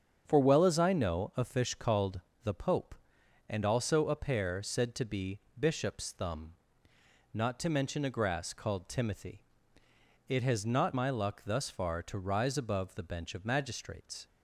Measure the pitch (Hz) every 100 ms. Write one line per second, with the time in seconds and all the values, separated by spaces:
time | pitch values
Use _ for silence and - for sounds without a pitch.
0 | _ _ - 147 135 143 185 160 175 185
1 | 101 85 101 - 123 127 123 - - 104
2 | 98 92 _ _ 107 98 - 151 - -
3 | _ _ _ _ - 107 104 120 - 156
4 | 151 147 - 123 92 90 104 - 120 -
5 | 117 104 92 98 _ - 147 - 104 -
6 | - - 92 78 80 82 _ _ _ _
7 | _ _ _ 104 117 123 170 147 135 151
8 | 139 117 101 82 - - 110 98 - -
9 | 117 98 92 - _ _ _ - _ _
10 | _ _ - 127 127 113 107 127 175 127
11 | 131 123 101 - - 117 - - 87 82
12 | - 101 95 101 131 135 113 98 95 -
13 | 87 87 82 95 104 139 135 - - 85
14 | _ - - _